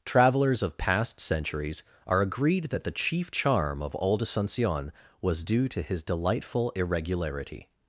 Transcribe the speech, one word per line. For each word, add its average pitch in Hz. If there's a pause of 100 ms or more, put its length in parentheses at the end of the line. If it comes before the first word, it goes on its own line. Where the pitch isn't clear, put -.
Travelers 131
of 90
past 98
centuries 78 (220)
are 92
agreed 147
that 101
the 98
chief -
charm 76
of -
old 104
Asuncion 98 (300)
was 85
due 117
to 92
his 85
delightful 101
irregularity. 85 (200)